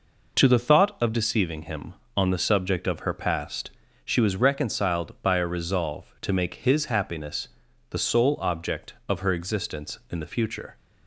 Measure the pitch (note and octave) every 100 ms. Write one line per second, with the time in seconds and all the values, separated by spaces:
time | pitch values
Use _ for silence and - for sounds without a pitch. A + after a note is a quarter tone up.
0 | _ _ _ - C3 A#2+ - D#3 G3+ -
1 | A#2 A2+ G#2 A2+ F2 D#2+ D#2 D2+ - -
2 | _ - F#2 F#2 - G2+ F#2 F2+ F#2+ E2
3 | - E2+ F#2 D#2+ D2 - - - _ _
4 | - - G#2+ F#2+ B2+ C#3 B2 - F#2+ F2
5 | E2 - F#2+ F#2 F2 F2 E2+ F#2 D#2+ D2+
6 | - _ - F#2+ F2+ - B2 D3+ - A2
7 | - D#2+ D2+ - - - _ _ _ F2
8 | - A#2+ B2+ D3+ F2+ E2 F2 D#2 - -
9 | - F#2 F#2+ F2 F2 G#2+ - D2+ D2+ -
10 | _ E2+ D#2 - G#2+ - - - _ _